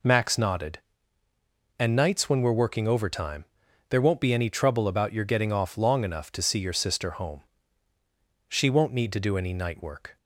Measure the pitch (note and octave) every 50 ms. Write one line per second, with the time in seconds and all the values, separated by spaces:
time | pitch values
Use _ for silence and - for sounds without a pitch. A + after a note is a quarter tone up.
0 | - B2+ B2+ B2 A2+ - - - A2+ G2 F#2 F2 D#2 D#2 E2 - _ _ _ _
1 | _ _ _ _ _ _ _ _ _ _ _ _ _ _ _ - B2 A2+ A2+ B2+
2 | C#3+ F3+ G3+ - - - C#3+ C3 B2 A#2+ A#2 A2+ A#2+ A2 - A2+ G#2+ A2 A#2+ A#2
3 | G#2+ F2+ - - E2+ D2+ D2 D2+ D#2+ _ _ _ _ _ _ _ _ _ - B2+
4 | B2+ D#3 F3 - - B2+ A#2+ A#2+ A#2+ A2 - - - C3+ A#2+ A#2 G#2+ G2 F#2 G#2
5 | G#2 G2+ A2 A2 G#2 G2+ A#2+ G#2+ A2 G#2+ G#2 G2+ F#2+ - - G#2+ A2 A#2 C3+ C3+
6 | A2 F#2 E2 D#2 D2+ - - - F2 - - G#2+ F#2+ F#2 E2+ - - G2 - -
7 | - F2+ D#2 - F#2+ D#2+ D2+ C#2 _ _ _ _ _ _ _ _ _ _ _ _
8 | _ _ _ _ _ _ _ _ _ _ - - - C3+ B2+ D3+ D#3 C3+ B2+ B2
9 | A#2+ G#2+ G2 G#2+ F#2+ G#2 G2 F#2+ F#2 F2+ F2+ F2+ F2+ F2 E2 - - D#2 D2 -
10 | _ - - _ _